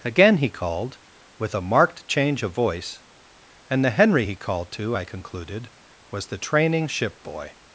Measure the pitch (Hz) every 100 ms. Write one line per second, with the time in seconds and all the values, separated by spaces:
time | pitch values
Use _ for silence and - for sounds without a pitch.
0 | 123 117 202 185 135 - 90 85 123 -
1 | - - - - 110 101 92 120 165 -
2 | - 147 139 139 104 87 113 85 - -
3 | - - - - - - - 131 131 117
4 | 208 160 101 95 - 90 87 - 107 113
5 | 87 92 - 92 85 104 120 - - -
6 | - 101 - 98 - 151 160 160 156 -
7 | 110 - - 78 73 - -